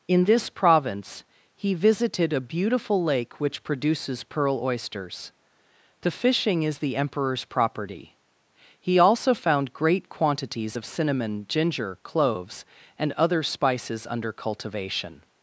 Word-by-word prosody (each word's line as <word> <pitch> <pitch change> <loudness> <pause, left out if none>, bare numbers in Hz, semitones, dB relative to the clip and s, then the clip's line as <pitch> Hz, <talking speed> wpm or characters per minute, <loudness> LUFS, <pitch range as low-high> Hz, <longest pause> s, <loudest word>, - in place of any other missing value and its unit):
In 180 0 +5
this 220 +3 +4
province 150 - +2 0.3
he 200 -1 -1
visited 205 -3 +2
a 135 - +1
beautiful 200 - 0
lake 135 -7 -1
which 145 -1 -2
produces 145 -4 -2
pearl 140 -2 -1
oysters; 115 -7 -5 0.7
the 175 - +1
fishing 210 -5 +2
is 155 -2 -2
the 140 -4 -2
emperor's 135 -2 -2
property; 105 -3 -3 0.6
he 180 0 +2
also 225 +8 +6
found 140 - +1
great 165 +4 +1
quantities 135 -8 -2
of 120 -2 -7
cinnamon, 120 - -2
ginger, 155 - -1
cloves, 90 0 -1 0.3
and 150 -1 -1
other 165 0 +2
spices 125 -6 -1
under 115 -2 -4
cultivation. 105 -3 -6
145 Hz, 125 wpm, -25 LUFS, 115-175 Hz, 0.7 s, also